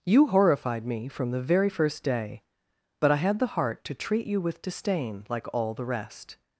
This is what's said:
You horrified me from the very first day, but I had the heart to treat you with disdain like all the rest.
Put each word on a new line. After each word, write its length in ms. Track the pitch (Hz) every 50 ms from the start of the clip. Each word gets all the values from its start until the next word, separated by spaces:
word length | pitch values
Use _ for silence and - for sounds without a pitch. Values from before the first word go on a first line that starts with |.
| _
You 240 | 180 202 269 302
horrified 580 | 247 185 190 202 185 147 - - 127 117 117 113
me 220 | 123 120 110 113
from 220 | 135 - - 131 123
the 120 | 123 127
very 280 | 127 135 170 190 202 202
first 340 | - - 156 151 - - -
day, 380 | 139 127 117 110 104 107 107 _ _ _ _ _ _ _ _ _ _ _ _
but 120 | 156 143
I 60 | 147
had 200 | 147 160 196 208
the 160 | 214 254 226 -
heart 260 | 170 143 117 117 - _
to 100 | - 143
treat 320 | - - - 214 233 -
you 160 | - 202 202
with 200 | 170 170 160 _
disdain 640 | - 180 - - - 208 190 165 131 113 104 98 101 -
like 180 | 120 117 - -
all 220 | - 120 113 110 110
the 100 | 113 123
rest. 520 | 123 127 113 104 113 - - - - - _ _ _ _